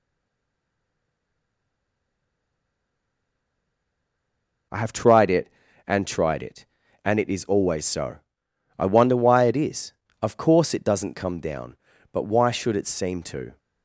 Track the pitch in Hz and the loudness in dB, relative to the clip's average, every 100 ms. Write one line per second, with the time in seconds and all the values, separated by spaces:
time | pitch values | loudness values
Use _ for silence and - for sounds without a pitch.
0 | _ _ _ _ _ _ _ _ _ _ | _ _ _ _ _ _ _ _ _ _
1 | _ _ _ _ _ _ _ _ _ _ | _ _ _ _ _ _ _ _ _ _
2 | _ _ _ _ _ _ _ _ _ _ | _ _ _ _ _ _ _ _ _ _
3 | _ _ _ _ _ _ _ _ _ _ | _ _ _ _ _ _ _ _ _ _
4 | _ _ _ _ _ _ _ 107 113 - | _ _ _ _ _ _ _ -6 -6 2
5 | 120 113 101 90 - _ _ _ - 98 | 6 8 6 0 -4 _ _ _ -4 -4
6 | 92 - 82 71 65 - _ _ _ _ | -2 -2 -2 -2 -8 -18 _ _ _ _
7 | 98 107 - 95 - 101 92 80 - 82 | -2 -2 -2 -6 -2 0 0 -2 -4 -6
8 | 65 - _ _ _ _ _ - 95 110 | -8 -12 _ _ _ _ _ -4 2 4
9 | 123 123 120 123 123 123 151 - - _ | 4 4 4 4 4 0 -4 -8 -14 _
10 | _ _ 110 - - 165 156 - - 104 | _ _ -8 -2 2 2 2 -2 -2 -2
11 | 98 - 90 87 78 69 60 - _ _ | -4 -8 -8 -6 -8 -10 -14 -18 _ _
12 | _ 92 98 113 120 117 120 101 - - | _ -8 0 2 2 0 -4 -4 -4 -6
13 | 92 92 82 67 62 69 _ _ | -6 -6 -10 -12 -12 -16 _ _